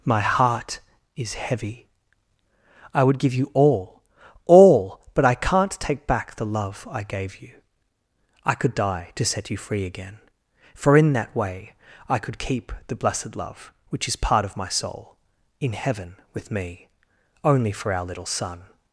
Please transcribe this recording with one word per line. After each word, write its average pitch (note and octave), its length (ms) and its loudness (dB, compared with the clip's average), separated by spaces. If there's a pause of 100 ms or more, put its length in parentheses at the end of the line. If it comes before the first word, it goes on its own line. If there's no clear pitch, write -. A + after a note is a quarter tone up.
My A2 160 2
heart A#2+ 580 -2 (360)
is A#2 200 -8
heavy. A2+ 520 -8 (1040)
I D3 120 2
would C3 160 2
give C3 160 0
you B2+ 180 -2
all, C3+ 480 2 (460)
all, E3+ 540 8 (120)
but C#3+ 120 2
I B2 100 4
can't F#3+ 440 0
take - 280 -4
back - 300 -4
the A#2 80 -6
love G#2 460 -6
I A#2+ 120 -8
gave G2 380 -10
you. - 100 -20 (920)
I A#2+ 120 0
could C3 180 -2
die F#2+ 420 -4
to A#2+ 100 -2
set - 260 -6
you G#2 60 -4
free G2+ 300 -6
again, F#2+ 340 -14 (540)
for C#3+ 240 4
in D#3 160 6
that A#2 220 -4
way G2 380 -6 (360)
I B2+ 100 0
could - 200 -10
keep - 320 -6 (160)
the B2+ 80 -6
blessed A2 400 -4
love - 380 -12 (160)
which - 180 -6
is A#2 80 -6
part G#2+ 300 2
of F#2+ 100 -10
my F#2 140 -8
soul, - 480 -10 (420)
in B2 140 -4
heaven G2 420 -6 (200)
with - 160 -10
me, F2+ 380 -8 (540)
only B2+ 300 2
for - 180 -6
our F2+ 140 -4
little F2+ 220 -12
son. F2 340 -8 (320)